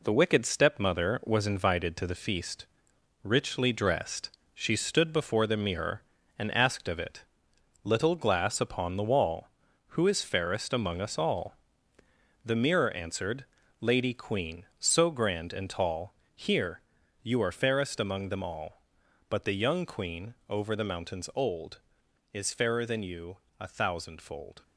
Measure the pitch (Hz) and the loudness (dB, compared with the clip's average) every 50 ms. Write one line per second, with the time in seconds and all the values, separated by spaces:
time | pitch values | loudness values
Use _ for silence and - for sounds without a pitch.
0 | - 113 104 127 175 - - 127 113 - - - 139 151 - - 101 95 90 87 | 2 2 4 4 4 6 4 4 4 0 2 4 4 4 4 4 2 2 2 2
1 | 85 92 120 131 - 110 110 107 101 104 101 95 95 95 90 87 85 85 82 - | 2 0 0 -2 0 2 2 2 2 2 0 2 4 4 4 4 0 -2 -2 -2
2 | 95 90 87 - - - 101 85 - - - - - _ _ _ _ _ _ _ | -4 -4 -4 -4 -4 -4 -4 -4 -4 -6 -10 -12 -14 _ _ _ _ _ _ _
3 | _ _ _ _ - 95 110 143 - - - - 127 123 113 - 104 95 82 80 | _ _ _ _ -2 2 2 2 2 0 -4 0 0 0 2 2 2 2 2 2
4 | - - - - - - - _ _ _ _ - - - 110 - - - - 156 | -2 -6 -8 -10 -10 -12 -16 _ _ _ _ -6 -2 0 0 0 -2 2 2 2
5 | 165 160 156 160 - - - 110 110 104 110 107 104 101 92 82 82 85 - - | 2 4 0 -4 -2 2 2 2 4 2 2 0 0 0 0 -2 -2 -4 -4 -6
6 | _ _ _ _ _ _ _ - 107 107 - 117 123 127 - - - 98 85 80 | _ _ _ _ _ _ _ -6 -6 -2 2 4 4 4 2 -2 -4 -4 -4 -4
7 | 85 - - - - _ _ _ _ _ _ _ _ _ _ _ _ 101 110 113 | -6 -8 -10 -16 -20 _ _ _ _ _ _ _ _ _ _ _ _ 2 2 4
8 | 156 160 180 160 - 107 95 87 90 101 - - - - - - 90 87 92 98 | 4 2 2 4 4 4 4 4 4 0 0 0 -2 -2 -2 -4 -2 -2 -2 -2
9 | 104 110 131 143 110 82 82 - - _ _ _ _ _ _ _ _ _ - - | 0 2 4 4 2 2 0 -6 -10 _ _ _ _ _ _ _ _ _ -2 0
10 | 165 196 202 - - - - 92 85 87 92 107 - - - 123 107 87 85 87 | 2 2 2 0 -2 0 0 0 0 0 -2 -4 -2 -2 -2 0 0 -2 -2 -2
11 | 98 - - - 156 160 117 87 - - - _ _ _ _ _ _ _ _ - | -4 -4 -2 -2 0 0 0 -2 -4 -8 -14 _ _ _ _ _ _ _ _ -20
12 | _ _ _ _ _ _ _ _ _ 110 113 113 117 147 180 180 135 110 - 85 | _ _ _ _ _ _ _ _ _ -2 0 2 4 4 4 4 2 2 0 -4
13 | 85 82 - - 98 98 120 135 131 _ _ _ _ _ _ _ 117 113 123 127 | -8 -8 -6 -4 -4 -4 -4 -6 -10 _ _ _ _ _ _ _ 2 4 4 4
14 | 123 127 120 - - - 113 98 85 80 80 90 - _ _ _ - - - - | 4 0 -4 -6 -6 -4 -4 -4 -2 -6 -8 -12 -16 _ _ _ 0 4 6 6
15 | 165 170 156 120 113 101 90 82 82 87 - 95 98 92 - - 95 85 80 80 | 4 4 4 0 0 0 0 -2 -6 -6 -6 -6 -6 -6 0 0 0 0 0 -4
16 | 87 - _ _ _ _ _ - - - 208 156 101 87 85 - _ _ _ _ | -6 -10 _ _ _ _ _ -8 -2 0 2 2 2 -2 -6 -10 _ _ _ _
17 | _ _ _ _ _ 110 120 123 104 90 - - - 131 135 139 139 - - - | _ _ _ _ _ 0 0 2 2 0 0 0 0 2 2 2 0 -2 -2 -4
18 | 107 98 98 98 98 95 101 98 92 87 82 78 78 87 - _ _ _ _ _ | -2 -2 -2 -4 -2 -4 -4 -4 -4 -6 -6 -8 -10 -12 -14 _ _ _ _ _
19 | _ _ _ _ _ _ 110 101 - 110 101 98 107 131 165 180 175 - - - | _ _ _ _ _ _ -4 -2 0 -2 -2 0 0 0 0 0 -4 -6 -6 -6
20 | 98 87 82 82 92 110 117 _ _ - 107 104 104 107 110 104 110 101 92 85 | -6 -6 -6 -8 -10 -12 -14 _ _ -4 -4 -4 -2 -2 -2 -2 -2 -2 -4 -6
21 | 85 - 98 92 85 - - - 139 113 90 82 80 - - - _ _ _ _ | -6 -8 -8 -10 -10 -8 -4 -2 -2 -2 -2 -4 -8 -12 -16 -20 _ _ _ _
22 | _ _ _ _ _ _ - 101 98 - - - 123 117 117 120 120 113 117 110 | _ _ _ _ _ _ -10 -6 -6 -6 -2 0 0 2 2 0 0 -2 -4 -4
23 | 101 90 87 85 85 85 95 _ _ _ _ _ 95 - - - 110 95 87 82 | -4 -6 -8 -8 -10 -12 -14 _ _ _ _ _ -12 -12 -2 -2 0 0 0 -2
24 | - - 80 78 - - 73 73 67 50 - - _ _ _ | -8 -10 -14 -18 -12 -12 -12 -10 -10 -14 -18 -20 _ _ _